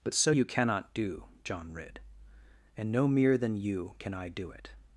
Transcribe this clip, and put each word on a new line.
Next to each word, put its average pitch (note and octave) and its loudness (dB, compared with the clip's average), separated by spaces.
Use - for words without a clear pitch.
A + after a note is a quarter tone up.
But - -2
so - 4
you D3 6
cannot A#2 0
do, G2 -4
John E2 -8
Ridd; E2 -12
and A2 -4
no C3+ 2
mere C3+ 6
than A#2 0
you G2+ -4
can G2 -8
I F#2 -8
do F2 -10
it.' - -18